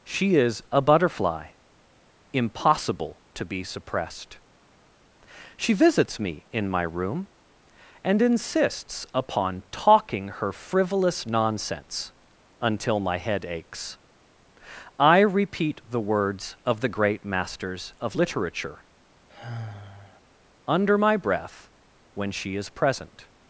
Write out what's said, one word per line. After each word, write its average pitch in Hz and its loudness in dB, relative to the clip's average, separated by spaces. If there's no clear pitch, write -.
She 190 2
is 120 4
a 135 4
butterfly, 131 2
impossible 113 0
to - -8
be 92 -6
suppressed. - -8
She - 0
visits 196 4
me 85 -4
in 104 0
my 90 2
room 92 -4
and 202 2
insists - 0
upon 95 -2
talking 117 2
her 101 -4
frivolous 185 -2
nonsense 110 -2
until 110 0
my 90 -2
head 98 -4
aches. - -10
I 160 8
repeat 190 0
the 117 -2
words 101 -2
of 117 0
the 123 0
great 104 0
masters 92 -6
of 120 -6
literature, 107 -4
under 196 2
my 214 4
breath, 90 -2
when 101 -4
she 95 -6
is 101 -6
present. - -4